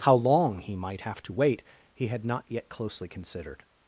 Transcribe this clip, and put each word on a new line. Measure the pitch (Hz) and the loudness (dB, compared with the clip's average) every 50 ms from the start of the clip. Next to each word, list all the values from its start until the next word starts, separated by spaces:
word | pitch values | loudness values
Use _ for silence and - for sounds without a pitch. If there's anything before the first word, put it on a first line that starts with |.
How | - 143 131 | 8 8 6
long | 120 117 127 143 170 175 135 101 90 | 6 6 4 4 4 4 2 -2 -4
he | - - 101 | -6 -6 -6
might | 92 92 95 98 92 | -6 -6 -6 -8 -6
have | - 113 98 - | -8 -8 -8 -8
to | - - | -10 -8
wait | 92 107 139 147 117 - _ - - _ _ _ | 0 2 4 4 4 0 _ -20 -20 _ _ _
he | _ _ 131 | _ _ -4
had | 110 120 113 107 | -4 -4 -4 -2
not | 117 120 135 - | -2 -4 -4 -4
yet | _ 113 117 - _ | _ -8 -8 -8 _
closely | - - 117 104 - - 92 85 | -10 -8 -6 -6 -6 -8 -10 -10
considered. | - 95 87 - - 90 80 73 67 - _ _ _ _ _ | -10 -8 -6 -6 -6 -6 -8 -12 -14 -16 _ _ _ _ _